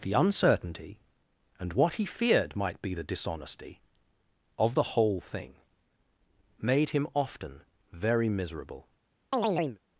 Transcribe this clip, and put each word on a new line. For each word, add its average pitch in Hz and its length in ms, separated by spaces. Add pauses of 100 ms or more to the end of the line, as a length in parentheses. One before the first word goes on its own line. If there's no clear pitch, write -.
The 95 120
uncertainty, 110 840 (600)
and 90 140
what 143 200
he 214 120
feared 156 500
might 98 260
be 92 140
the 85 80
dishonesty, 73 800 (760)
of 113 180
the 139 220
whole 107 240
thing, 90 360 (1040)
made 139 300
him 139 240
often 76 480 (280)
very 113 380
miserable. 78 600 (1120)